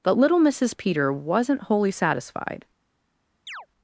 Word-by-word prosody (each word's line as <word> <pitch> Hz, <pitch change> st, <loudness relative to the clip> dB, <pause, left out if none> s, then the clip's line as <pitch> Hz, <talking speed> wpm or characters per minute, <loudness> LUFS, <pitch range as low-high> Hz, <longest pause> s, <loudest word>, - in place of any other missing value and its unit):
But 185 Hz, +3 st, +2 dB
little 290 Hz, +9 st, +4 dB
Missus 270 Hz, -6 st, +2 dB
Peter 145 Hz, -9 st, -1 dB
wasn't 225 Hz, -, -1 dB
wholly 205 Hz, -3 st, +1 dB
satisfied. 190 Hz, -, -4 dB
215 Hz, 110 wpm, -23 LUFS, 180-270 Hz, -, little